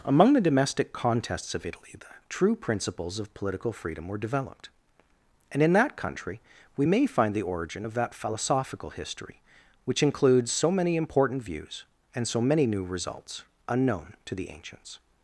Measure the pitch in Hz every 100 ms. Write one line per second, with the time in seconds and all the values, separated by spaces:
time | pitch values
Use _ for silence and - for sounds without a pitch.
0 | - 143 220 285 170 135 135 - - -
1 | 120 117 - 85 - 87 87 - - -
2 | - - _ - 196 226 - 104 - -
3 | 85 104 104 - 98 92 120 104 85 80
4 | 85 104 110 135 135 - - _ _ _
5 | _ _ _ _ _ 139 156 190 285 -
6 | 85 69 - 104 _ - - - 147 202
7 | 285 - 110 104 90 90 85 95 113 120
8 | 117 - 110 110 - 135 131 - 78 -
9 | 78 - - - _ - _ _ - 123
10 | 147 - 135 127 117 - 160 190 175 165
11 | 156 139 135 135 110 76 - - - _
12 | _ 127 113 117 123 156 127 101 90 92
13 | - - - - - _ - 123 131 95
14 | 78 - - 95 85 76 - - - -
15 | _ _